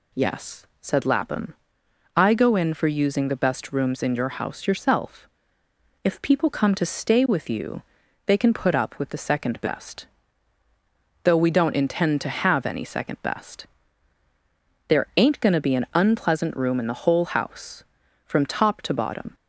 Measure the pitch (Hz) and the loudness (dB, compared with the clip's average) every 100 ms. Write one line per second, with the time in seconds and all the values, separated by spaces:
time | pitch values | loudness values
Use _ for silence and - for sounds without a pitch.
0 | _ - 113 - - - _ _ - 143 | _ -2 -2 -4 -14 -18 _ _ -2 0
1 | 131 117 - - - - _ _ _ _ | 2 0 0 -6 -8 -14 _ _ _ _
2 | _ - 190 220 247 208 165 156 156 151 | _ 2 4 4 4 4 0 0 0 0
3 | 143 139 135 139 131 131 - 135 131 127 | 0 0 -2 0 -2 -2 -4 -2 -2 0
4 | 131 120 131 - 113 - - 196 - 170 | -2 -2 -4 -4 -8 -4 -4 0 0 0
5 | - - _ _ _ _ _ _ _ _ | -2 -16 _ _ _ _ _ _ _ _
6 | 202 - - 277 311 - 208 196 170 - | -4 -4 0 2 2 2 0 2 -2 -4
7 | - 226 262 175 - 110 76 - _ _ | 2 2 4 0 -2 -6 -6 -10 _ _
8 | _ _ - 208 233 226 190 143 110 - | _ _ 0 4 4 2 2 2 -2 -4
9 | 143 - - 147 123 113 - - - - | -8 -8 -2 -2 0 -4 -6 -8 -12 -18
10 | - _ _ _ _ _ _ _ _ _ | -20 _ _ _ _ _ _ _ _ _
11 | _ _ - 165 170 170 165 143 139 - | _ _ 2 4 4 4 2 0 -2 0
12 | 160 147 135 - 185 151 - 78 - - | 0 0 -2 -2 2 2 0 -6 -8 -8
13 | - - - - - - - _ _ _ | -8 -6 -6 -6 -12 -20 -20 _ _ _
14 | _ _ _ _ _ _ _ _ _ 147 | _ _ _ _ _ _ _ _ _ 2
15 | - - 254 285 214 170 143 127 - 165 | 2 2 2 2 2 2 2 -2 0 2
16 | 208 226 - 160 160 - 127 127 117 120 | 2 2 0 0 -2 -2 -2 -2 -4 -2
17 | - 170 170 117 - - - - _ _ | 2 2 0 -4 -4 -12 -18 -20 _ _
18 | _ _ _ 151 143 - 214 - - 123 | _ _ _ -2 0 2 0 0 -6 -4
19 | 110 - - - | -4 -8 -12 -16